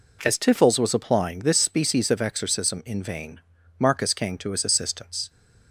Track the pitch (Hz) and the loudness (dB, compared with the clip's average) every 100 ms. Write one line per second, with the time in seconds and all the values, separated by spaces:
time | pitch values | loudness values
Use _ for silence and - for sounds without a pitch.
0 | _ _ 120 - - 240 135 123 113 113 | _ _ -2 2 2 6 6 6 0 0
1 | - 113 87 87 127 165 - 160 156 135 | 2 0 0 -2 0 2 0 0 0 0
2 | - 110 110 - 98 - 90 90 120 101 | 0 0 0 -4 -4 -2 -4 -6 -6 -6
3 | 92 82 78 80 _ _ _ _ 131 135 | -6 -8 -10 -16 _ _ _ _ 2 2
4 | 101 - 104 90 104 98 - - 87 - | -2 -2 -4 -4 -6 -4 0 0 -2 -8
5 | - - - _ _ _ _ | -10 -10 -10 _ _ _ _